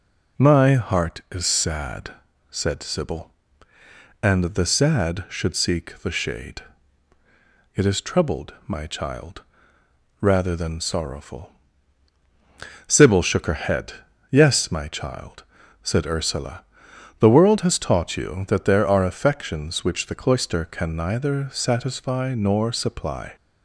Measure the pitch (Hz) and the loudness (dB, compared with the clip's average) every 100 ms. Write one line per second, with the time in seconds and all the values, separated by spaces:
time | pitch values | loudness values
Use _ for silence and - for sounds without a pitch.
0 | _ _ _ - 135 143 131 135 - 92 | _ _ _ 2 6 6 6 2 2 -2
1 | 82 - _ 92 87 - 87 76 67 50 | -2 -6 _ -6 -4 -2 -2 -4 -8 -10
2 | - - _ _ _ - 82 69 - - | -14 -20 _ _ _ -6 -4 -6 -8 -8
3 | 76 82 - _ _ _ _ _ - - | -6 -8 -10 _ _ _ _ _ -20 -20
4 | - _ 104 92 85 98 87 - 147 147 | -20 _ 2 2 0 -2 0 2 2 2
5 | 82 85 - - 92 - - 85 - - | -2 -4 -10 -4 -4 -2 -2 -2 -6 -10
6 | 92 - - 60 69 - - _ _ _ | -8 -6 -6 -8 -12 -16 -20 _ _ _
7 | _ _ _ _ _ _ _ - 98 98 | _ _ _ _ _ _ _ -2 -2 -2
8 | - 180 160 71 71 - - 82 78 - | -2 -2 -2 -4 -8 -18 -10 -10 -8 -8
9 | 71 60 78 - _ _ _ _ _ _ | -8 -8 -14 -18 _ _ _ _ _ _
10 | _ _ 101 95 90 85 82 80 - 90 | _ _ 2 2 0 -4 -4 -6 -4 -4
11 | 73 69 - 62 - _ _ _ _ _ | -6 -10 -14 -16 -16 _ _ _ _ _
12 | _ _ _ _ _ _ - - - - | _ _ _ _ _ _ -20 -20 -2 8
13 | 143 95 - 90 - 80 - 76 - - | 8 8 2 -2 -2 -6 -4 -4 -6 -20
14 | _ _ _ 127 151 - - 82 73 - | _ _ _ 6 6 4 -2 -6 -8 -10
15 | 73 65 - - _ _ - _ - 92 | -10 -12 -16 -20 _ _ -20 _ -2 -2
16 | 78 80 - 80 67 - _ _ - - | 0 -4 -4 -6 -8 -14 _ _ -20 -20
17 | - _ 110 131 190 214 180 - - 92 | -20 _ 6 8 6 4 0 -2 2 0
18 | 80 - 53 92 95 101 - 98 85 98 | 0 -6 -6 -8 -2 0 4 2 4 2
19 | 92 - 143 143 - 80 76 - 90 85 | 2 0 -2 -2 -8 -8 -6 -4 -4 -4
20 | - - - 127 - 85 80 - 82 80 | -8 -4 0 0 0 -4 -4 -6 -6 -4
21 | 85 117 143 139 139 - - 117 131 - | -4 -4 -4 -4 -6 -6 -2 -2 -2 -8
22 | - 127 131 123 101 101 113 - 113 - | -6 -4 -4 -2 0 2 0 -2 -6 -4
23 | 80 64 53 - _ _ | -8 -8 -12 -18 _ _